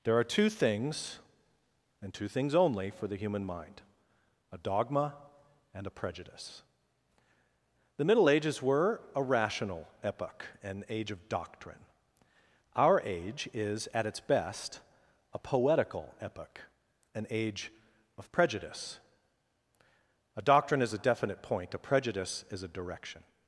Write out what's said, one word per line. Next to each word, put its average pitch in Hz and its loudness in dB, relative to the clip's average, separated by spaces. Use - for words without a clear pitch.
There 113 4
are 120 4
two 208 4
things, 131 0
and 95 -10
two 101 -4
things 139 0
only, 123 4
for 104 -6
the 101 -4
human 101 -2
mind, 87 -10
a 92 -14
dogma 123 0
and 98 -8
a 95 -6
prejudice. - -10
The 143 0
Middle 196 8
Ages 151 4
were 151 4
a 139 0
rational 107 0
epoch, - -6
an 98 -8
age 110 -4
of 90 -12
doctrine. - -8
Our 160 6
age 98 -6
is, 104 -2
at 110 0
its - -6
best, - -2
a - -10
poetical 127 0
epoch, - -12
an 107 -6
age 110 -4
of - -16
prejudice. - -2
A 104 -8
doctrine 143 6
is 110 2
a 104 -6
definite 113 0
point; 92 -4
a 92 -8
prejudice 117 -2
is 95 -8
a 90 -10
direction. 87 -10